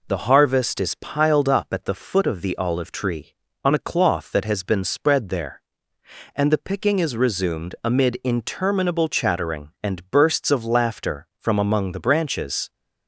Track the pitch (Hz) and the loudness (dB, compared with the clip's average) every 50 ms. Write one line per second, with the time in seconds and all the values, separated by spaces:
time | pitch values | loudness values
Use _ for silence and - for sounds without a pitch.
0 | _ - 101 90 - 117 131 139 147 131 131 131 123 - - - 95 - - _ | _ -4 -4 -4 2 4 6 6 6 6 2 0 0 -2 -4 -4 -4 -4 -4 _
1 | - - - 151 156 156 151 147 139 135 135 107 - _ - 92 _ - 95 - | -12 -10 -2 0 2 4 4 2 4 2 2 0 0 _ -6 -6 _ -6 -6 -6
2 | - - - 190 190 156 104 87 90 98 - - 92 87 85 85 82 - - - | -8 0 0 0 2 2 -2 -2 -2 -4 -2 -2 -2 -2 -2 -2 -4 -8 -8 -4
3 | - 98 85 78 73 _ _ _ _ _ _ _ _ 135 151 143 _ - - 170 | -4 -2 -4 -4 -8 _ _ _ _ _ _ _ _ 2 2 2 _ -2 0 2
4 | 185 156 95 78 - - - 101 92 107 107 95 - - 110 98 92 - - - | 4 4 2 0 -4 -2 -2 -2 0 0 -4 -4 0 -2 -2 -2 0 -4 -8 -2
5 | _ 147 143 139 113 90 95 87 76 67 - - _ _ _ _ _ _ _ _ | _ 2 2 2 0 -2 -4 -4 -4 -6 -10 -16 _ _ _ _ _ _ _ _
6 | _ - - - - - _ - 143 147 156 - _ - 196 - - 208 208 190 | _ -20 -20 -20 -20 -10 _ 0 2 2 2 0 _ -6 -6 -2 0 0 0 2
7 | 170 151 123 113 127 123 98 90 95 87 82 80 82 87 - - - 117 120 131 | 0 -2 0 0 0 0 0 0 -2 -2 -2 -2 -6 -8 -8 -4 -2 0 2 2
8 | 135 127 120 - - 127 120 120 113 - - - 185 196 202 190 185 180 165 165 | 2 2 0 -2 -2 -2 -2 -2 -4 -6 -8 -4 -2 -2 0 0 -2 0 0 0
9 | 165 156 - - - 104 87 85 87 82 80 73 76 78 _ _ - 101 95 90 | -2 0 -2 -2 0 0 0 0 -2 -4 -4 -6 -8 -14 _ _ -4 -4 -4 -4
10 | - _ - 143 147 160 - - - - 147 123 110 113 117 120 120 117 107 - | -6 _ 4 4 4 4 2 -2 0 0 0 0 0 0 2 2 2 0 -2 -4
11 | - 90 76 71 - _ _ _ _ 113 107 104 101 101 107 107 98 92 87 90 | -6 -6 -6 -6 -12 _ _ _ _ 0 2 2 2 2 2 0 0 -2 -4 -4
12 | - 127 139 160 165 139 - - 76 69 - - - - _ _ _ _ _ _ | 0 0 0 0 0 -2 -4 -4 -4 -4 -6 -8 -8 -10 _ _ _ _ _ _
13 | _ | _